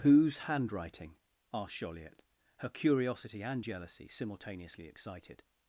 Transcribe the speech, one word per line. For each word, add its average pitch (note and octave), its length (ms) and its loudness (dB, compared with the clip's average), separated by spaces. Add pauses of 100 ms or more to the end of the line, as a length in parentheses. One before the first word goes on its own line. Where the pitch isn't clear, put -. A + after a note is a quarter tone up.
"Whose C#3+ 380 8
handwriting?" G#2 760 -4 (360)
asked G2+ 220 -6
Joliette, E2 480 -10 (340)
her B2 120 -6
curiosity B2+ 760 0
and B2 200 -4
jealousy F#2 460 -8
simultaneously F#2 800 -10
excited. - 560 -14 (240)